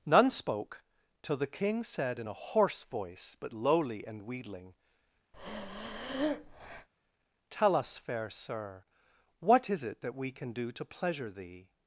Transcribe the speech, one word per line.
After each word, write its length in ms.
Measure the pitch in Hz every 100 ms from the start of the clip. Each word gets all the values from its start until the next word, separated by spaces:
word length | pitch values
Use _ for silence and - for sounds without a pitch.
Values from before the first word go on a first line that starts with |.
None 240 | - 165 254
spoke 540 | - - 107 - - _ _ _ _
till 160 | - 139
the 100 | 139
King 360 | - 202 220
said 340 | 226 - 131 120
in 120 | 113
a 60 |
hoarse 520 | 98 - 220 190 -
voice, 500 | - 117 90 90 - -
but 120 | -
lowly 560 | 113 123 165 139 107 113
and 140 | 110
wheedling: 540 | 101 127 107 95 92 - _ _ _ _ _ - - 214 196 202 220 220 254 269 302 277 - - - - - _ _ _ _ _ _
"Tell 240 | - 214 165
us, 220 | - -
fair 340 | - 117 110
Sir, 520 | - - 113 104 95 _ _ _ _ _ _
what 300 | 170 247 254
is 140 | 190
it 180 | 113 -
that 140 | 127 131
we 160 | 135
can 220 | 127 127
do 180 | 113 120
to 120 | -
pleasure 460 | - - 180 147 117
thee?" 380 | 95 90 90 92 _